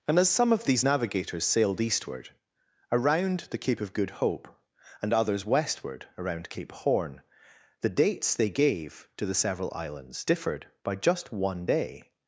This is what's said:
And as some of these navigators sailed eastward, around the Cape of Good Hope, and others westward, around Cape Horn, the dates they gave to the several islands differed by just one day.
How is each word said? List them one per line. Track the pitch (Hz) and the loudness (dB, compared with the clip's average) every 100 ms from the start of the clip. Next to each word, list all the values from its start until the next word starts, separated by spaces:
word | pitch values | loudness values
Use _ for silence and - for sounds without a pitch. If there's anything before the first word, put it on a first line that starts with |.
| - | 4
And | 165 | 4
as | 185 | 4
some | - 240 | 4 4
of | 220 | 4
these | - 123 | 4 4
navigators | 131 143 113 98 90 85 | 4 2 2 -2 -2 -4
sailed | - 117 104 90 | 0 4 4 2
eastward, | 113 - - 64 - _ _ _ _ _ _ | 0 -2 -4 -10 -12 _ _ _ _ _ _
around | 120 131 160 190 180 - | 2 2 2 0 -2 -4
the | 113 | -4
Cape | - 120 | 0 -2
of | 104 | -2
Good | - 98 | -2 -2
Hope, | - 117 78 - _ _ _ - - | 0 -2 -2 -10 _ _ _ -20 -6
and | 107 | 0
others | 113 107 101 | 2 2 -2
westward, | 95 135 147 - - 65 - - | 2 0 0 -6 -8 -10 -14 -8
around | 90 85 87 | -6 -4 -8
Cape | - 82 | -10 -10
Horn, | - 143 117 80 69 _ _ - - _ _ | -4 0 2 0 -10 _ _ -20 -20 _ _
the | 110 | -2
dates | 92 175 - - | 2 2 2 -4
they | - 107 | 0 0
gave | 90 147 95 76 - - - | 4 2 2 -6 -12 -20 -6
to | |
the | 98 | -2
several | 95 104 92 92 | 0 -2 -2 -4
islands | 82 80 73 64 - | -4 -8 -8 -10 -8
differed | - 170 - 73 - _ | 0 0 0 -6 -10 _
by | 104 101 | -6 0
just | 170 175 - | 0 0 -6
one | 104 95 90 | -2 -2 -2
day. | 87 151 80 69 - _ | 0 0 -2 -10 -20 _